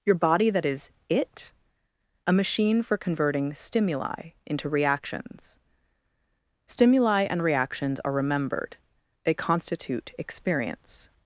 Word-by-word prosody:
Your 200 -1 +5
body 170 +6 +4
that 185 -6 0
is 140 -1 -3 0.2
it? - - -2 0.7
A 180 - +4
machine 215 +4 +3
for 220 -2 -1
converting 145 -6 -1
stimuli 165 - -3 0.2
into 150 -1 -3
reactions. 145 -1 -2 1.1
Stimuli 240 -5 +5
and 175 -3 -2
reactions 135 -2 0
are 140 - -1
remembered. 140 0 -2 0.5
They 160 - +3
constitute 170 - -2
experience. - - -5
165 Hz, 105 wpm, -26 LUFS, 145-200 Hz, 1.1 s, Your